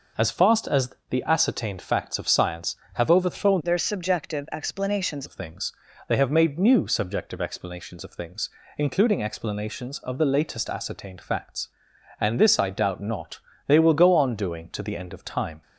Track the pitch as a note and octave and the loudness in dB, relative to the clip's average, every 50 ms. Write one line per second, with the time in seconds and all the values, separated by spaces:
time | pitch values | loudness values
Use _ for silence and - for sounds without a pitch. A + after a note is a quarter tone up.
0 | _ _ _ - A2+ - - - F3 G#3 A3+ G#3+ - - D#3 C#3 B2+ B2 - _ | _ _ _ 0 0 0 4 4 4 4 4 2 2 0 0 0 0 0 -8 _
1 | _ _ A#2 B2+ - - D#3+ D#3 - - - - A#2 G#2 F#2+ F#2 - - A#2 G2+ | _ _ -4 -2 0 0 0 2 2 -2 -2 -4 -4 -4 -6 -6 -2 -2 -2 -2
2 | - - - - F#2 - - - A2+ F2 E2 E2 - - - _ _ _ - - | 0 -4 -8 -6 -2 0 2 2 2 0 -2 -6 -8 -10 -10 _ _ _ -2 -2
3 | A#2+ A#2 E3 F#3 F3 F3+ - - - G3+ G3 F3+ - E3+ F3 F3 - - G#3+ F#3 | 4 4 4 4 4 0 -6 0 2 2 2 2 0 0 -2 0 -2 -4 -4 -4
4 | E3 F#3 F3+ D#3+ - _ D#3+ C#3+ C#3+ - - D#3 - - - F#3+ G3 G3 G#3 G3+ | 0 0 0 0 0 _ -6 -6 -6 -6 -10 -8 -8 -8 -6 -4 -2 0 0 -2
5 | F3 - D#3 C#3+ B2+ - - - E2+ D#2+ D#2+ F2+ - - _ _ _ _ - - | -2 -4 -6 -6 -8 -10 -10 -10 -10 -10 -8 -8 -8 -8 _ _ _ _ -20 -20
6 | - _ A#2+ A#2+ C#3 B2 D3 D#3+ E3 D#3 C#3 D#3 F#3 A#3 C4+ G3 A2+ - - - | -2 _ 2 2 2 4 4 4 4 4 2 2 4 6 6 6 4 0 -2 -2
7 | G2+ F#2 F#2+ F#2 - _ - F2 F2+ - - - - F2+ F2 F2 - - F2+ E2+ | -2 -2 -2 -4 -4 _ -4 -4 -4 -4 -4 -8 -8 -8 -8 -8 -10 -12 -12 -12
8 | - F2 - - F2 E2 F2+ - - - _ - - - - - D3 C#3 - - | -12 -12 -8 -8 -10 -8 -6 -8 -8 -8 _ -20 -20 -14 -4 -2 -2 0 2 2
9 | A3 A#3 G#3 C3+ G#2+ G#2+ - - - A2 G#2 G#2 G#2+ A2 - - B2+ B2+ C#3+ - | 4 4 2 0 -2 -4 -4 -4 -4 -2 -2 -2 -4 -6 -6 -8 -8 -8 -10 -8
10 | - B2+ B2+ C3+ D#3 C#3 C3+ C#3+ D#3+ - - - - - - G2+ - - G2 - | -8 -8 -2 0 2 2 2 2 0 0 -4 -8 -6 -4 -6 -6 -6 -6 -8 -8
11 | - F#2+ F#2 F2+ - - A2+ F#2 - - _ - - _ _ _ _ _ _ _ | -10 -12 -12 -14 -6 -4 -4 -4 -4 -10 _ -12 -12 _ _ _ _ _ _ _
12 | _ _ - _ A2 G#2+ A2+ C3 G#3 G#3+ - - G2+ F#2+ G2 - G#2+ G2+ F#2 - | _ _ -6 _ -2 0 4 4 4 4 4 2 0 -2 0 0 0 0 0 -2
13 | G2 G#2 A2 F2 D#2+ _ - - _ _ _ _ _ - C#3+ D#3+ D#3+ E3 D#3 C#3+ | -4 -4 -4 -4 -6 _ -16 -20 _ _ _ _ _ 4 4 6 6 6 6 6
14 | F3 F#3 F3+ D#3+ C#3 C3 A#2 F#2+ G#2 F2+ E2+ E2 E2 - - - G#2 G#2+ G#2 - | 6 6 6 4 2 2 0 -2 -2 -2 -2 -4 -8 -10 -8 -6 -6 -4 -4 -6
15 | F#2 F2+ F#2+ F2+ _ - - C3 A2+ E2+ D#2+ D#2 _ _ _ | -6 -8 -10 -12 _ -6 -4 -2 -4 -4 -6 -12 _ _ _